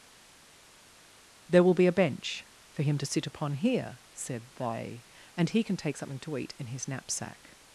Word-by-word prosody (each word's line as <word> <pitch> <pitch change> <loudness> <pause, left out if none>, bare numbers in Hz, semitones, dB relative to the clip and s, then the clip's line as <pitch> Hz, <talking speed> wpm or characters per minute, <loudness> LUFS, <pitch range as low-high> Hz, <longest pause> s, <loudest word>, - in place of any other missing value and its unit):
There 180 -1 +9
will 185 0 +8
be 180 0 +7
a - - +6
bench 180 -4 +1 0.3
for - - -4
him 145 0 +2
to 140 - -3
sit 160 +2 0
upon 150 -1 -5
here," 215 - 0
said 120 -5 -7
they;" 115 -1 -6 0.3
and 170 -2 +3
he 225 +1 +3
can 200 -3 -2
take 145 -4 -4
something 135 -1 -9
to 145 -1 -6
eat - - -7
in 140 - -9
his 125 +1 -7
knapsack." 130 -2 -6
150 Hz, 180 wpm, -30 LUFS, 130-180 Hz, 0.3 s, There